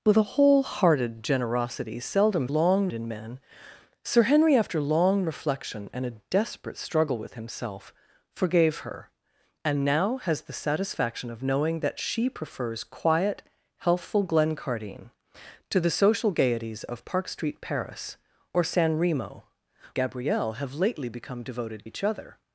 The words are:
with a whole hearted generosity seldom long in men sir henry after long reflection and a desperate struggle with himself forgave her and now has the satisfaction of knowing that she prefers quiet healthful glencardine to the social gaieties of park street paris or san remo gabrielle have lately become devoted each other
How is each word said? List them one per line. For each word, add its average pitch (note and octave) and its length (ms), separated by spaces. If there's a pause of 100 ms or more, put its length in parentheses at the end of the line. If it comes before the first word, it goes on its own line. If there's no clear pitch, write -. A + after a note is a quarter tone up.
with G#3 140
a G#3+ 160
whole C#4+ 300
hearted B2+ 580
generosity A#2+ 760
seldom G3 480
long F3+ 460
in A2+ 160
men A2+ 320 (640)
sir A#3 200
henry D4+ 320
after F#3 260
long F3+ 420
reflection C3+ 720
and B2+ 100
a A#2 140 (120)
desperate - 460
struggle D3 420
with A2 160
himself A2+ 600 (400)
forgave E3 460
her - 300 (540)
and C#3+ 220
now F3+ 320
has E3 240
the - 120
satisfaction D3 760
of A#2 120
knowing D3 380
that D3 180
she - 300
prefers A#2+ 560
quiet E3 580 (360)
healthful F3+ 480
glencardine C#3+ 880 (580)
to F#3+ 100
the E3 100
social G#3 420
gaieties A#2 520
of - 220
park F#3 240
street - 320
paris - 560 (340)
or F3 120
san D#3+ 320
remo D#3 480 (520)
gabrielle B2+ 580
have C3 220
lately D3+ 340
become A#2+ 320
devoted A2+ 460
each - 200
other F2 340 (180)